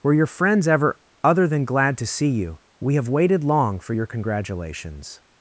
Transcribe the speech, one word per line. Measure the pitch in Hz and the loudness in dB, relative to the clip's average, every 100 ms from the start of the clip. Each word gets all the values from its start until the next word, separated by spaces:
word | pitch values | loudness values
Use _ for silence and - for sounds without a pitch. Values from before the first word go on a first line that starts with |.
"Were | 139 | 2
your | 151 | 2
friends | 156 - 185 214 165 | 2 0 2 2 2
ever | 156 147 - _ _ | 2 2 -2 _ _
other | 147 170 175 | 2 4 2
than | 151 | 0
glad | 127 131 139 131 | 0 2 2 0
to | 113 | -6
see | - 147 | -2 0
you? | 117 87 80 _ _ | 0 -4 -8 _ _
We | 123 | -2
have | 143 120 | 0 0
waited | 143 180 190 | 2 2 2
long | 147 151 117 95 | 2 2 0 -2
for | - | -4
your | 110 113 | -4 -4
congratulations." | 120 107 104 101 90 82 73 82 73 67 - _ _ | -4 -4 -4 -4 -6 -8 -10 -12 -14 -16 -20 _ _